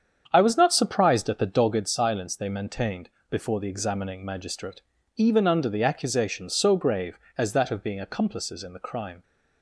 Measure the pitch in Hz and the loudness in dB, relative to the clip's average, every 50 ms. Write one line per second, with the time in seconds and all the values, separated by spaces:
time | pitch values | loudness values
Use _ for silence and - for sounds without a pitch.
0 | _ _ _ _ _ - - 175 196 226 226 330 349 349 - - 240 - - - | _ _ _ _ _ 4 4 6 6 6 6 4 4 4 4 2 0 2 2 4
1 | 190 170 131 107 - - 107 - 110 95 - 127 117 113 107 110 98 - - - | 4 6 4 4 2 -2 -2 0 -2 0 2 2 2 4 2 0 -2 -2 -2 0
2 | 120 113 110 98 90 90 - - 104 98 98 98 101 98 - - 120 110 95 90 | 0 0 0 -2 -6 -8 -8 -6 -6 -4 -4 -4 -6 -6 -4 -2 -2 -2 -2 -6
3 | 87 - _ _ _ _ - 107 - - 110 101 98 98 92 98 107 107 101 98 | -12 -18 _ _ _ _ -6 -4 -2 -2 -2 -2 -2 -4 -4 -2 -2 -2 -2 -2
4 | 98 95 95 92 98 95 95 92 85 87 - - - 98 95 - _ _ _ _ | -4 -6 -6 -8 -8 -8 -8 -8 -8 -8 -10 -8 -10 -12 -12 -14 _ _ _ _
5 | _ _ _ - 220 233 214 220 196 180 165 165 147 117 101 104 110 123 120 - | _ _ _ 2 2 4 4 4 4 4 2 2 0 0 0 2 0 0 0 -2
6 | - 127 120 127 113 98 - - 92 85 - - - 202 196 180 - 135 107 95 | -6 -2 0 0 0 -2 -4 -10 -10 -6 -4 0 2 2 2 2 2 0 0 0
7 | 90 87 - _ _ _ _ - 120 104 - 135 123 - 113 101 _ 113 101 95 | -4 -6 -10 _ _ _ _ -4 -4 0 0 0 0 0 -4 -6 _ -6 -6 -6
8 | 98 _ - - 220 196 - - - - - 85 98 90 90 92 - - - 120 | -10 _ -4 -2 -2 -2 -2 -6 -8 -8 -10 -12 -14 -14 -14 -14 -12 -10 -8 -8
9 | 107 92 87 90 _ _ _ _ _ _ _ _ | -8 -10 -12 -16 _ _ _ _ _ _ _ _